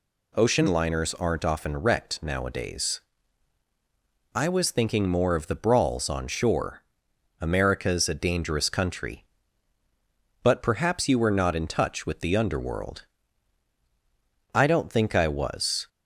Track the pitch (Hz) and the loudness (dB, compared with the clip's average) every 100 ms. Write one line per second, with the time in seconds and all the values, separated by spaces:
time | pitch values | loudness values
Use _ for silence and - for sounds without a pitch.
0 | _ _ _ - 120 - 156 82 82 80 | _ _ _ 0 2 4 2 2 2 0
1 | 80 - 87 82 85 78 80 71 104 90 | -2 -2 -2 0 0 -2 -4 -2 0 0
2 | - - 78 67 64 62 50 - - - | -2 -8 -6 -6 -6 -6 -8 -6 -6 -6
3 | _ _ _ _ _ _ _ _ _ _ | _ _ _ _ _ _ _ _ _ _
4 | _ _ _ 113 156 185 170 - 113 110 | _ _ _ -2 0 0 0 0 0 2
5 | 98 90 90 85 76 82 107 120 78 62 | 2 2 2 0 -2 -2 2 2 2 -2
6 | - 67 64 - 120 78 - - _ _ | -4 -6 -6 0 2 2 -2 -10 _ _
7 | _ _ _ _ 82 92 98 95 98 87 | _ _ _ _ 0 4 4 2 0 0
8 | - 78 90 87 80 76 - - 92 - | 0 -2 0 -2 -2 -2 -2 -2 -2 -4
9 | 57 - _ _ _ _ _ _ _ _ | -10 -12 _ _ _ _ _ _ _ _
10 | _ _ _ _ 123 127 - 104 170 180 | _ _ _ _ 0 2 0 0 -2 -2
11 | - 127 113 98 90 82 80 - - - | 0 2 4 4 2 0 -4 -2 -2 -2
12 | - 76 82 98 110 67 62 53 50 - | -8 -4 0 0 0 -2 -4 -6 -8 -12
13 | _ _ _ _ _ _ _ _ _ _ | _ _ _ _ _ _ _ _ _ _
14 | _ _ _ _ _ 110 147 165 - 117 | _ _ _ _ _ 2 4 2 2 0
15 | 110 101 80 71 67 - - - - _ | 2 2 2 0 -4 -4 -4 -4 -8 _